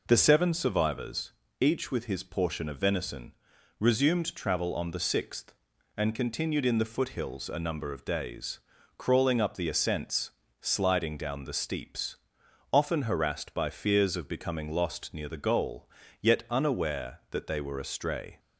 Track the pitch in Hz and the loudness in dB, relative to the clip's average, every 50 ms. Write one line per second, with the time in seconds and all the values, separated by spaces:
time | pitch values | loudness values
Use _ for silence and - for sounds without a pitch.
0 | _ - 117 107 - - 147 151 175 175 160 - - 127 92 90 80 78 71 65 | _ 6 4 6 8 6 6 6 6 2 0 0 0 2 2 4 2 2 0 -2
1 | 60 57 55 - - - _ _ _ _ _ _ 131 143 170 175 - - 135 117 | -8 -8 -8 -10 -10 -12 _ _ _ _ _ _ 2 2 4 2 -2 -2 -2 -2
2 | - - 98 87 - - - 98 92 85 - - 82 76 73 69 95 98 101 90 | 0 -2 -4 -4 -4 -4 0 0 0 0 0 -4 -4 -4 -4 0 2 2 2 2
3 | - - 76 67 60 - - _ _ _ _ _ _ _ _ _ 104 120 113 113 | -2 -4 -8 -10 -12 -14 -18 _ _ _ _ _ _ _ _ _ 4 4 4 6
4 | 139 151 175 175 165 - - - - 104 92 85 87 90 - 76 85 85 82 87 | 4 2 4 2 -2 -4 -8 -6 -2 -2 0 0 0 -2 -2 -2 -2 -2 -4 -4
5 | - - - 120 - - - - - - _ _ _ _ _ _ _ _ _ - | -4 0 -2 -2 -2 -4 -14 -16 -16 -16 _ _ _ _ _ _ _ _ _ -2
6 | 107 110 110 - 123 120 117 - 160 160 151 147 131 123 117 110 110 113 - - | -2 0 0 0 -2 -2 -2 -2 -2 0 0 2 2 4 2 2 0 0 0 -2
7 | 131 - - 90 76 67 64 67 - - - 82 82 82 80 76 71 71 69 67 | -2 -2 -2 -4 -4 -4 -6 -8 -8 -6 -4 -2 -2 -2 -2 -2 -4 -6 -6 -6
8 | _ - 85 80 71 62 58 57 - - - - _ _ _ _ - _ _ - | _ -4 -2 -2 -2 -6 -8 -10 -10 -12 -12 -12 _ _ _ _ -20 _ _ -6
9 | - - 127 131 131 131 127 117 107 95 - - 90 78 76 - - 113 104 80 | 2 4 4 6 6 4 4 2 2 0 0 -2 -2 -2 0 0 0 0 0 -2
10 | 69 - - - - - _ _ _ _ _ _ - - - - 98 92 92 90 | -2 -4 -6 -6 -6 -6 _ _ _ _ _ _ -4 -4 -2 2 2 2 2 2
11 | 82 78 78 73 78 73 71 69 69 69 73 - - - 104 80 60 - - - | 0 -2 -4 -4 -6 -6 -6 -6 -8 -6 -6 -6 -4 -4 -6 -6 -6 -8 -8 -8
12 | - - - _ _ _ _ _ _ _ _ _ _ _ - 143 147 - 175 151 | -8 -8 -10 _ _ _ _ _ _ _ _ _ _ _ 4 4 4 4 -2 -2
13 | 127 113 95 78 78 76 73 - - - _ 87 78 76 - - - 104 101 101 | 0 0 0 2 2 0 -2 -4 -10 -8 _ -2 -2 -2 -4 -2 0 4 4 6
14 | 101 95 87 90 76 - 85 78 - 90 82 78 76 76 78 87 87 82 - - | 4 4 0 -4 -4 -6 -8 -6 -4 -4 -4 -4 -4 -2 0 0 0 0 -2 -10
15 | - - - 80 76 71 80 76 - 107 117 107 80 64 58 62 - _ - - | -12 -10 -8 -8 -8 -6 -8 -4 0 0 0 2 0 -2 -6 -12 -16 _ -20 -20
16 | - - - _ - 110 113 104 - - 120 127 151 151 127 92 82 76 73 69 | -20 -20 -18 _ 4 4 4 4 2 -2 0 0 2 2 2 2 0 0 -2 -4
17 | 64 62 71 - _ _ - 82 - - 80 76 71 69 69 67 67 - - - | -6 -8 -12 -16 _ _ -6 -6 -2 -2 -4 -4 -2 -4 -6 -6 -6 -8 -8 -4
18 | - 82 76 62 50 50 - _ _ _ _ | -4 -2 -2 -4 -6 -10 -16 _ _ _ _